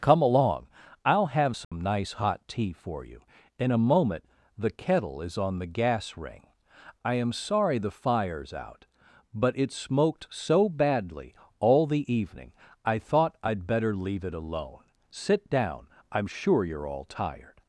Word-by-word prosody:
"Come 150 +2 +7
along; 120 - +4 0.4
I'll 205 -1 +5
have 145 -7 +2
some 85 -5 -10
nice 100 0 -1
hot - - -2
tea 110 -6 -3
for 80 - -10
you - - -19 0.4
in 125 +1 0
a 120 - +3
moment. 115 +1 +4 0.3
The 110 +1 0
kettle 185 - -1
is 85 +1 -8
on 95 -2 -2
the 90 - -6
gas 115 +5 -1
ring. - - -14 0.6
I 120 +2 0
am 120 -1 0
sorry 200 - +1
the 105 -2 -3
fire's 110 - -2
out, - - -12 0.5
but 125 +4 +1
it 135 0 0
smoked 150 +4 0
so 195 +7 +3
badly 125 - -1 0.3
all 150 +5 +7
the 145 -4 -1
evening 65 - -4 0.3
I 110 -1 +2
thought 150 +9 +2
I'd 105 -5 -2
better 110 -1 +1
leave 95 0 -4
it 90 - -6
alone. 80 -1 -8 0.3
Sit 205 0 0
down; 125 - -1 0.3
I'm - - 0
sure - - +2
you're 75 -4 -6
all 70 -1 -8
tired." - - -8
115 Hz, 165 wpm, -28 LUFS, 90-140 Hz, 0.6 s, Come